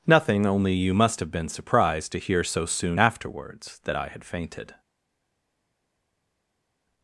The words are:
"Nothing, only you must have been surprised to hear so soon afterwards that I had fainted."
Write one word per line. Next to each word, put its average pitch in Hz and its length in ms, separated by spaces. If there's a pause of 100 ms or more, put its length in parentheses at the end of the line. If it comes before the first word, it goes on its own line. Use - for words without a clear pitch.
"Nothing, 110 400
only 98 260
you 92 220
must 117 240
have 82 100
been 82 180
surprised 82 640
to 90 80
hear 87 240
so 82 220
soon 87 340
afterwards - 880
that 73 120
I 71 140
had - 160
fainted." - 500 (2250)